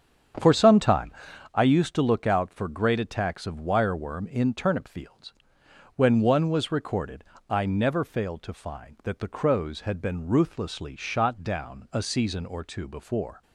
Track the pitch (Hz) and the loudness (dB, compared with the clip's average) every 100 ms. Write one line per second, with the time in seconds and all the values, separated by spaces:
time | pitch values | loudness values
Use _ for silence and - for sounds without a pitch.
0 | _ _ _ - 165 - 220 214 - 82 | _ _ _ 4 4 8 8 8 6 2
1 | 58 - - - - - 131 151 165 - | 0 -16 -20 -20 -6 2 4 4 2 0
2 | 127 110 110 95 92 - 92 76 113 117 | 2 2 2 0 0 -6 -8 0 0 0
3 | 110 - 95 - 101 78 78 104 107 87 | -2 -4 -4 -4 -10 -8 0 2 2 -2
4 | 76 80 101 127 123 120 190 156 - 87 | -6 -8 -6 0 0 0 -2 -2 -6 -14
5 | 69 _ - _ _ _ _ - - - | -14 _ -20 _ _ _ _ -20 -18 2
6 | 127 117 110 139 160 160 - 151 - 104 | 4 6 6 4 2 0 0 -4 -2 -4
7 | 73 69 - - _ 101 98 98 123 160 | -4 -10 -18 -20 _ -2 0 2 2 0
8 | 151 123 98 85 - 92 - 71 69 76 | -4 -4 -4 -6 -12 -12 -12 -12 -16 -10
9 | - 95 104 - 151 117 78 80 - 90 | -8 -6 -8 -2 2 2 0 -6 -6 -4
10 | 98 90 82 127 165 - 92 - 76 - | -4 -6 0 2 0 -4 -8 -8 -12 -12
11 | - - 117 113 87 87 - 131 - 117 | -6 -2 -2 -2 -6 -6 -6 -16 -8 -6
12 | - 131 110 90 87 87 82 - 78 73 | -2 -2 -2 -4 -6 -8 -10 -10 -10 -12
13 | - 120 69 - _ | -6 -6 -6 -12 _